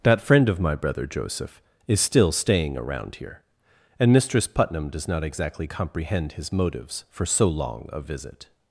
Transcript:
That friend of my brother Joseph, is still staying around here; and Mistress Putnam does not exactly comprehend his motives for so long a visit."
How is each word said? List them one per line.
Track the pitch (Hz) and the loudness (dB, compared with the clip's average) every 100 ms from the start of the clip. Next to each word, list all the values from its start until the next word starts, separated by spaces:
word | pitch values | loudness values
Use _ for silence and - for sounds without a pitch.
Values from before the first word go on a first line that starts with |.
That | 120 113 | 4 2
friend | - 143 120 | 6 6 6
of | 90 | 2
my | 82 | 0
brother | 73 73 65 | 0 -4 -4
Joseph, | 69 - 50 - - _ _ _ - | -6 -6 -6 -8 -10 _ _ _ -2
is | 104 | 0
still | - 135 90 | 4 4 4
staying | - - 95 76 64 | 2 2 2 2 -4
around | 60 67 50 | -6 -8 -10
here; | - - - _ _ _ _ _ _ | -14 -16 -16 _ _ _ _ _ _
and | 123 | 6
Mistress | 127 - 120 - | 6 4 0 0
Putnam | - - 80 73 | -2 -2 -2 -6
does | 78 80 | -8 -4
not | 82 | -4
exactly | 78 71 78 - | -4 -6 -6 -6
comprehend | 80 - 87 85 80 95 76 | -10 -6 -6 -6 -4 -4 -4
his | - - | -8 -6
motives | 95 90 64 - - _ | 0 0 -2 -12 -14 _
for | - | -6
so | 90 - 101 | -4 2 2
long | 76 64 57 - | 2 -6 -8 -12
a | 76 | -12
visit." | 76 69 64 - - _ _ | -10 -12 -12 -20 -20 _ _